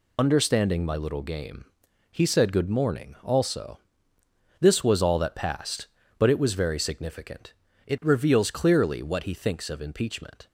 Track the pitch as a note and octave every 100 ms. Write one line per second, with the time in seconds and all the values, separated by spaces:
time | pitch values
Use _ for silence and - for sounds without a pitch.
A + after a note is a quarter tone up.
0 | _ - C3+ D3 - A#2 G#2 E2+ E2 D#2
1 | D#2 C#2+ D2+ D#2 A1+ - - _ _ _
2 | _ - E3+ - G#2+ F#2+ F2+ A2+ C3+ C#2+
3 | C2 - - C3 B2+ - G1+ - _ _
4 | _ _ _ _ _ _ F#3 F#3+ A#2+ G2
5 | F2+ E2+ D#2+ - F2 C#2 - - - _
6 | _ _ A2+ C#3 C3+ F#2+ E2+ D#2 - D2
7 | D#2+ - - - - _ _ _ - C3+
8 | D#3+ C#3 D3+ A#2+ G#2 - E3 E3+ F2 B1+
9 | C#2+ F2+ - F2+ A2 E2 - D#2 D2+ -
10 | A2+ - - - -